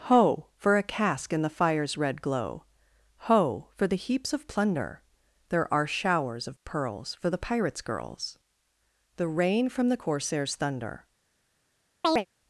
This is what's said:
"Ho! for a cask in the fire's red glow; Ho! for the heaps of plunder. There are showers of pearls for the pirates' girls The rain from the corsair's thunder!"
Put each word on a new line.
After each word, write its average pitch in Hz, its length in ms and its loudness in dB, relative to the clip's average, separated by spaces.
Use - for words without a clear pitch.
"Ho! 196 500 6
for 202 240 4
a 196 40 -2
cask 202 480 -2
in 156 120 0
the 156 60 0
fire's 156 460 0
red 147 280 -2
glow; 123 420 -4
Ho! 156 480 2
for 202 100 2
the 185 160 0
heaps 262 320 -4
of 285 140 -6
plunder. 180 560 -2
There 170 240 0
are 147 140 2
showers 139 600 -2
of - 160 -14
pearls 120 520 -6
for - 140 -4
the 180 80 -2
pirates' 214 440 -2
girls - 580 -8
The 175 100 -2
rain 180 420 2
from 247 200 0
the 247 80 2
corsair's 147 600 -4
thunder!" 131 520 -6